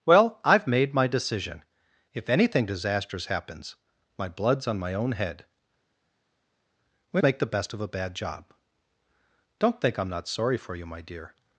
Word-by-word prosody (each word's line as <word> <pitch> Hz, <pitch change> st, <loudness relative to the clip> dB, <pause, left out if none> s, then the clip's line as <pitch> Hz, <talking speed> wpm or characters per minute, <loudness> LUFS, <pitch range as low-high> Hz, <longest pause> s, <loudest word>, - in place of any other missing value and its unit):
Well, 215 Hz, +6 st, +8 dB
I've 200 Hz, +2 st, +7 dB
made 135 Hz, +3 st, +2 dB
my 130 Hz, -1 st, +5 dB
decision. 120 Hz, -6 st, -3 dB, 0.5 s
If -, -, -8 dB
anything 205 Hz, -, +4 dB
disastrous 100 Hz, -1 st, -3 dB
happens -, -, -6 dB, 0.4 s
my 95 Hz, -, -4 dB
blood's 120 Hz, +9 st, 0 dB
on 115 Hz, -3 st, -1 dB
my 90 Hz, 0 st, -5 dB
own 115 Hz, +6 st, -1 dB
head. 100 Hz, -8 st, -5 dB, 1.6 s
We -, -, +1 dB
make -, -, +4 dB
the -, -, -2 dB
best -, -, -2 dB
of -, -, -9 dB
a 105 Hz, -, -4 dB
bad 95 Hz, -1 st, -6 dB
job. 95 Hz, -, -7 dB, 1.1 s
Don't 230 Hz, +2 st, +2 dB
think 130 Hz, -5 st, 0 dB
I'm 95 Hz, -1 st, -2 dB
not 85 Hz, -1 st, -7 dB
sorry 120 Hz, +3 st, 0 dB
for 100 Hz, -, -10 dB
you, 85 Hz, -1 st, -11 dB
my 85 Hz, 0 st, -12 dB
dear." 80 Hz, -1 st, -14 dB
105 Hz, 165 wpm, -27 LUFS, 90-130 Hz, 1.6 s, Well